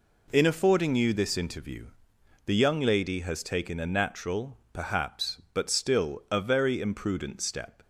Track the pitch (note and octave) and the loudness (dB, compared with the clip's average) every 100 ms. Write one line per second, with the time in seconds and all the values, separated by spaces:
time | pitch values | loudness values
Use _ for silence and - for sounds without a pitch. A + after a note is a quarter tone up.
0 | _ _ _ C#3 D#3+ D#3+ F#3+ F#3 E3 B2+ | _ _ _ 4 4 4 4 4 4 2
1 | A#2 G#2 F#2+ - E2+ - D2 A#1+ C2 - | 2 2 0 -2 -4 -6 -10 -12 -14 -20
2 | _ _ _ _ - G#2 C3+ D#3 B2+ G#2 | _ _ _ _ 0 4 4 4 2 2
3 | F#2 F#2 E2+ D#2+ - F2+ F2 E2 E2+ F#2+ | 0 -4 -4 -6 -2 -4 -2 -4 -2 0
4 | G2+ - F2 G2 C3 B2 _ - E2 F#2 | 0 -4 -4 -4 -6 -14 _ -10 -4 -2
5 | C#2 - - - _ F#2+ - - - B2 | -4 -6 -8 -8 _ -4 -2 -2 2 2
6 | D#2 C#2+ _ G#2 G2+ C3 C3+ A#2+ G#2 G2 | 0 -6 _ -2 2 2 2 0 -2 -2
7 | G#2 F2 C#2+ - - C#2+ A#1 _ | -2 -2 -4 -6 -8 -8 -12 _